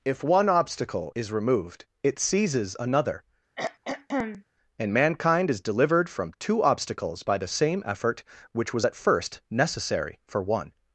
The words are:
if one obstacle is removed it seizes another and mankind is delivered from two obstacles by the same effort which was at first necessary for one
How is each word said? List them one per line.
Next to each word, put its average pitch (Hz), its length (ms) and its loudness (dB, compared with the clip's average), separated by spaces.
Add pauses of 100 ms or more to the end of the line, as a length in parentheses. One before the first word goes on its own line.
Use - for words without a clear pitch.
if 135 200 -2
one 185 260 4
obstacle 123 640 0
is 107 200 -6
removed 107 520 0 (200)
it 139 160 0
seizes 139 580 0
another 127 460 0 (1500)
and 104 160 -2
mankind 165 560 2
is 107 100 -2
delivered 151 480 2
from 87 300 -6
two 220 240 0
obstacles 104 640 -2
by 101 160 0
the 92 100 -6
same 165 380 -2
effort 117 380 -4 (280)
which 117 220 -2
was 117 120 2
at - 120 0
first - 460 0 (100)
necessary 110 760 -2
for - 160 -4
one 98 320 -4 (200)